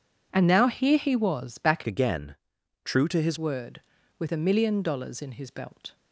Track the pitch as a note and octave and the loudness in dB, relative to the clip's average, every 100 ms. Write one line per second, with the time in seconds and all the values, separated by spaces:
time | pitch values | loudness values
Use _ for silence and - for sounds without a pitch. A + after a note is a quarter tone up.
0 | _ _ _ F#3+ F3 F#3 B3 - C4 D4 | _ _ _ 2 4 4 4 2 2 2
1 | C#4+ B3+ G#3 C#3 B2 - D#3+ D#3+ B2 G2 | 2 0 0 -2 -8 0 0 2 -2 0
2 | B2+ D#2+ D2 D2+ _ _ _ _ - C3 | 0 0 -6 -16 _ _ _ _ -2 0
3 | C#3+ E3+ D#3 D#3+ D#3+ C3 A#2 B2 _ _ | 2 2 0 -2 -4 -4 -8 -16 _ _
4 | _ _ D#3+ D#3 E3+ G#3 A3 G#3 E3+ C3+ | _ _ -4 0 2 2 2 0 -2 -4
5 | B2+ A#2+ C#3 A2+ C3+ - B2 _ - _ | -6 -10 -10 -10 -12 -10 -12 _ -20 _
6 | _ | _